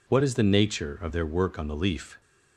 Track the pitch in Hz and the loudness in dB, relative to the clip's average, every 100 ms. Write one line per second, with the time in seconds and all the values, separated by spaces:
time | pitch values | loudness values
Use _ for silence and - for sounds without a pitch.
0 | _ 123 143 120 104 101 107 - 76 71 | _ 2 2 2 4 4 2 -2 -8 -6
1 | 85 85 80 85 92 - 76 76 98 76 | -6 -4 -2 0 -2 -2 -8 -2 -2 -4
2 | - - _ _ _ | -10 -20 _ _ _